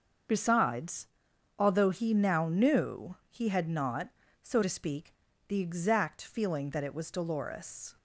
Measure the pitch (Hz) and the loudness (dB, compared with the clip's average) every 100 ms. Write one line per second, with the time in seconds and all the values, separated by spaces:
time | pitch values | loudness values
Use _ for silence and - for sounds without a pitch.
0 | _ _ - 214 - 233 143 120 165 - | _ _ -2 0 2 2 2 -2 -8 -12
1 | - _ _ _ _ - 202 196 196 - | -16 _ _ _ _ 2 2 6 4 2
2 | 226 214 202 165 165 175 262 269 123 104 | 2 4 4 2 2 4 4 4 0 -6
3 | 107 185 _ - 226 190 165 160 135 123 | -12 -16 _ -4 -2 0 0 -2 -2 -4
4 | 180 _ _ _ - 240 190 - 160 143 | -8 _ _ _ 0 2 2 -2 -6 -6
5 | - _ _ _ _ 196 175 170 180 220 | -10 _ _ _ _ -4 -2 -2 0 2
6 | 160 - - - 202 151 143 151 143 147 | 0 -6 -10 -4 -2 -2 -2 -4 -4 -6
7 | 160 185 165 151 - - - - - - | -8 -6 -4 -4 -4 -8 -12 -16 -16 -16